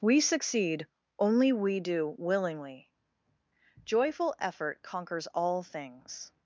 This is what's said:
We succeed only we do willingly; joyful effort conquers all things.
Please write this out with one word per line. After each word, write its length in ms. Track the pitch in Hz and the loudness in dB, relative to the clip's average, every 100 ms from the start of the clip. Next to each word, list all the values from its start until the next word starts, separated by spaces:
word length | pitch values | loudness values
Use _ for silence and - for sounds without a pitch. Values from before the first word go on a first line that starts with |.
We 160 | 208 285 | 6 4
succeed 680 | - 320 - 233 180 156 151 _ _ - | 4 0 0 -2 0 -2 -8 _ _ 0
only 340 | 208 233 262 | 2 4 4
we 260 | 233 196 196 | 4 0 0
do 360 | 175 170 151 - | 0 0 -2 -4
willingly; 760 | 175 196 180 156 139 131 _ _ _ _ _ _ _ _ _ - | -2 0 0 -4 -12 -16 _ _ _ _ _ _ _ _ _ -20
joyful 480 | - 220 285 294 339 - | 0 2 2 0 -2 0
effort 420 | 185 - 151 - | -6 -2 -6 -6
conquers 460 | - 170 175 170 156 | -8 -8 -6 -6 -4
all 340 | 165 175 180 | -2 0 -2
things. 680 | 175 156 139 127 - - - _ | -4 -12 -12 -16 -18 -16 -16 _